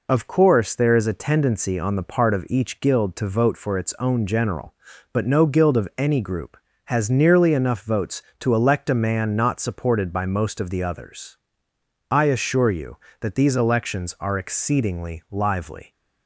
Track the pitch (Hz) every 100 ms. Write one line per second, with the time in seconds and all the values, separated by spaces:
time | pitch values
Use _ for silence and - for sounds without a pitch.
0 | - 127 - - 190 135 107 - 117 117
1 | 107 101 - 156 139 107 - 92 92 101
2 | 90 - 113 101 - 131 120 - 139 127
3 | 101 - 104 101 117 - - 95 90 -
4 | 127 123 98 110 113 82 - _ - -
5 | _ 123 104 147 160 156 156 123 98 -
6 | 143 143 95 87 65 _ _ _ - 120
7 | 107 131 160 180 175 143 127 120 107 110
8 | 85 - _ _ 131 113 123 143 - 123
9 | 110 113 110 104 120 - - - 127 113
10 | 90 92 92 98 107 - 92 92 90 85
11 | - - - _ _ _ _ _ _ _
12 | _ 143 151 123 - 131 120 87 64 -
13 | - _ 110 113 143 127 117 120 - 101
14 | 87 - 98 98 - - - 143 110 87
15 | 85 80 _ 98 104 95 82 50 - _
16 | _ _